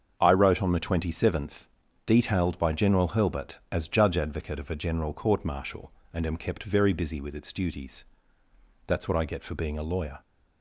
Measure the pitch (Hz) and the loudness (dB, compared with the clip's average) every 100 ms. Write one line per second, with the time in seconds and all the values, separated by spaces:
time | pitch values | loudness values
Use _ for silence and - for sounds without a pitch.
0 | _ _ 87 95 98 90 92 85 - 90 | _ _ 6 8 6 6 2 0 0 -2
1 | 87 - 113 82 69 - - _ _ _ | 0 2 2 2 -6 -12 -20 _ _ _
2 | - 117 - 104 87 - 82 80 101 95 | 2 2 4 2 0 2 0 2 2 4
3 | 87 113 98 73 - - _ 90 78 - | 2 2 0 -2 -10 -16 _ -4 -2 2
4 | 104 82 76 73 - 73 71 76 87 82 | 2 2 -2 -6 -8 -8 -6 -4 -2 -2
5 | 78 73 113 101 82 69 - 73 - _ | -4 -2 0 0 0 -6 -10 -12 -16 _
6 | _ 85 80 78 - 87 101 101 101 80 | _ -4 -4 -4 -6 -8 0 2 4 2
7 | 80 76 71 73 - - 87 78 67 - | -2 -4 -8 -8 -8 -4 -4 -4 -12 -14
8 | - _ _ _ _ _ _ _ - 87 | -18 _ _ _ _ _ _ _ -4 -2
9 | - 82 78 78 - 80 78 76 78 92 | 0 -2 -2 -6 -8 -4 -4 -4 -4 -4
10 | 76 69 _ _ _ _ | -4 -10 _ _ _ _